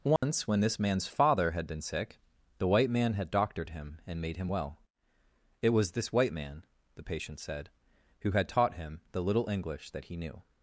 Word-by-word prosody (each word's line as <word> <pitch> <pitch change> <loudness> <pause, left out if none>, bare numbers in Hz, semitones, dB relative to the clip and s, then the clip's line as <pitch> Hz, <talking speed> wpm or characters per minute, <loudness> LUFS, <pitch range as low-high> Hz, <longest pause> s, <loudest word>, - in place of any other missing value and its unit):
Once, 150 0 +3
when 105 -2 +3
this 110 0 +2
man's 95 -3 +1
father 85 -2 +5
had 85 -1 -4
been 80 -1 -7
sick, - - -4 0.4
the 95 - 0
white 105 +8 +6
man 120 -1 +2
had 100 -5 -3
doctored 100 -4 0
him 75 -1 -12
and 85 -2 -6
made 80 0 -4
him 95 0 -4
well. 80 -6 -3 0.8
It 115 - +5
was 110 -5 +4
this 115 +4 -3
white 125 +1 +4
man, 75 +1 -9 0.3
the - - -15
patient 75 -2 -7
said, 75 -2 -7 0.5
who 105 - 0
had 100 -4 +3
taught 120 +7 +3
him 80 -1 -10
the 90 - -3
little 105 +5 +2
English 100 -3 -5
that - - -9
he 85 - -11
knew. 80 -5 -9
95 Hz, 205 wpm, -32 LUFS, 80-105 Hz, 0.8 s, white